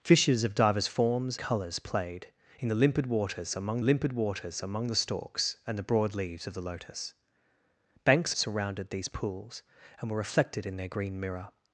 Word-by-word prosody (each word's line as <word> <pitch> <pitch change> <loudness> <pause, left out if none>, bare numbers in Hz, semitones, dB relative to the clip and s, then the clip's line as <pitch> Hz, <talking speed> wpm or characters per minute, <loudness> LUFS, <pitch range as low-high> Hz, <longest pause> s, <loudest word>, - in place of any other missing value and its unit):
Fishes 150 -9 +7
of 105 -3 -1
divers 105 -3 +5
forms 125 +1 +1
colours 95 -8 -2
played 90 -3 -5 0.3
in 120 - -2
the 110 - +1
limpid 140 +3 +4
waters 100 -7 -1
among 110 +5 -3
limpid 140 +3 +3
waters 100 -7 -3
among 105 +5 -4
the 115 - -3
stalks 100 - 0
and 110 -3 -3
the 100 - -4
broad 110 -2 +2
leaves 85 -4 -5
of - - -7
the 95 - -7
lotus. 90 -1 -8 0.9
Banks 140 +6 +6
surrounded 100 -2 -2
these 95 -1 -4
pools 105 +2 -7 0.4
and 115 - -5
were 110 - -2
reflected 105 - 0
in 95 -1 -6
their 95 0 -6
green 95 0 -5
mirror. 90 -1 -6
105 Hz, 175 wpm, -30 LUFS, 95-120 Hz, 0.9 s, Fishes